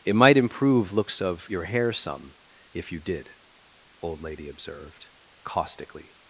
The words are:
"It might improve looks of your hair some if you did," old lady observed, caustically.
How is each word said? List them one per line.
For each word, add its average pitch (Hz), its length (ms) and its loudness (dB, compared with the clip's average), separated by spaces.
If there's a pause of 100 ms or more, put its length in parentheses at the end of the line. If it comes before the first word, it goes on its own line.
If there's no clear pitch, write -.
"It 104 120 0
might 135 220 10
improve 123 560 2
looks - 280 -2
of 90 280 -4
your 87 160 -6
hair 120 280 -2
some 71 440 -8 (380)
if 87 180 -10
you 85 80 -8
did," 80 360 -8 (680)
old 82 180 -8
lady 76 280 -12
observed, 76 640 -16 (340)
caustically. - 720 -8 (140)